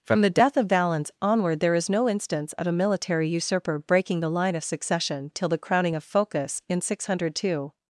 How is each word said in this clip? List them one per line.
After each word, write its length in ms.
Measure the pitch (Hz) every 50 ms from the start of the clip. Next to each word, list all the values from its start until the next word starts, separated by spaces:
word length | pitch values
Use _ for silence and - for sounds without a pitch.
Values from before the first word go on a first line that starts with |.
| _
From 180 | - 220 214
the 100 | 208 196
death 260 | 175 - 233 277 -
of 80 | 285 226
Valens 460 | 185 196 180 180 175 165 151 147 - _ _
onward 380 | - 202 220 226 196 170 160 156
there 160 | 180 170 170
is 120 | 170 170
no 220 | - 196 214 254 247
instance 440 | 202 208 - - 170 151 151 151 -
of 120 | - 180
a 60 | 180
military 580 | 175 170 185 208 202 180 - - 175 160 160 156
usurper 480 | 170 170 - - 190 180 _ - 156
breaking 420 | 147 - - 180 185 190 - 175 165
the 120 | 165 156
line 240 | 165 175 180 190 170
of 80 | 160 -
succession 680 | - 170 147 - - 180 170 - - 147 139 139 147 _
till 140 | - 190 165
the 100 | 165 156
crowning 360 | - - 185 180 185 170 160
of 120 | 156 -
Phocas 560 | - - 202 208 _ - 151 139 - - - _ -
in 100 | 180 180
six 260 | - - 220 - -
hundred 300 | - 190 175 175 160 156
two. 380 | - - 190 170 147 139 147 _ _ _ _